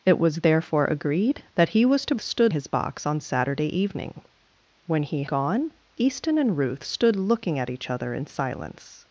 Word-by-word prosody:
It 185 -1 +6
was 165 -1 +2
therefore 160 -2 +3
agreed 160 - 0
that 170 -3 +5
he 220 +2 +4
was 275 +2 +3
to 290 - +2
stood 230 -4 +2
his 150 -9 -3
box - - -3
on 150 +1 0
Saturday 140 +4 -1
evening. 195 +2 -4 0.6
When 160 -3 +1
he 145 -1 -3
gone, 150 - -1 0.3
Easton 270 +5 +1
and 235 - +2
Ruth 130 -1 -2
stood 230 -4 +2
looking 195 - 0
at 125 0 -3
each 125 0 -7
other 120 -1 -4
in 135 - -5
silence. 135 -3 -7
160 Hz, 180 wpm, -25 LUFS, 140-225 Hz, 0.6 s, It